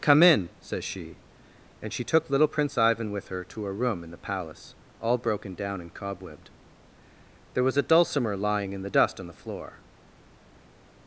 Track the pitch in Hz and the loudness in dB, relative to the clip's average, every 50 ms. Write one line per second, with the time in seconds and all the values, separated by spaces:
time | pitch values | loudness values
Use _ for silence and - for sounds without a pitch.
0 | - 156 143 151 170 180 151 110 90 85 - - - - 107 92 - - - 98 | 6 6 6 8 8 6 6 4 0 -6 -12 -18 -10 -6 -6 -6 -6 -6 -8 -8
1 | 85 80 82 - - - - - - - - - - - - - - 110 - - | -10 -10 -12 -16 -20 -20 -20 -20 -20 -20 -20 -20 -20 -20 -16 -10 -10 -8 -6 -6
2 | 120 - - 156 - - 135 139 151 147 - - 147 135 - 123 113 113 113 110 | -4 0 0 0 2 2 2 2 2 2 2 -2 -2 0 2 2 2 2 2 0
3 | 117 107 101 101 - - 92 92 90 - - 110 104 98 98 104 123 123 104 87 | -2 -4 -4 -6 -6 -6 -8 -8 -8 -8 -8 -6 -6 -4 -2 0 0 0 0 -2
4 | 85 82 85 - - - 101 95 87 80 76 - - - - - - - - - | -6 -10 -12 -12 -8 -6 -4 -4 -6 -8 -10 -14 -18 -20 -20 -20 -20 -20 -14 -6
5 | 113 117 123 120 113 117 107 101 - 101 92 85 101 98 98 92 85 85 - - | 0 0 0 2 2 -2 -2 -2 -4 -10 -8 -6 -6 -4 -4 -6 -8 -10 -10 -8
6 | 101 98 98 92 95 82 76 76 - - - - - - - _ - - - - | -6 -6 -6 -6 -10 -12 -12 -14 -18 -20 -20 -20 -20 -20 -20 _ -20 -20 -20 -20
7 | - - - - - - - - - - - 127 127 131 127 139 131 - 165 170 | -20 -20 -20 -20 -20 -20 -20 -20 -20 -4 -2 2 2 2 2 0 2 6 6 4
8 | 170 - - 143 123 110 101 95 104 104 104 104 101 98 98 98 95 98 95 139 | 4 4 0 0 0 0 0 0 0 0 0 0 -2 -4 -6 -6 -6 0 2 2
9 | 123 104 - - 92 87 87 - - 113 104 92 76 - - - - - - - | 2 2 0 -8 -10 -10 -12 -10 -10 -8 -8 -8 -8 -12 -14 -18 -20 -20 -20 -20
10 | - - - - - - - - - - - - - - - - - - - - | -20 -20 -20 -20 -20 -20 -20 -20 -20 -20 -20 -20 -20 -20 -20 -20 -20 -20 -20 -20
11 | - | -20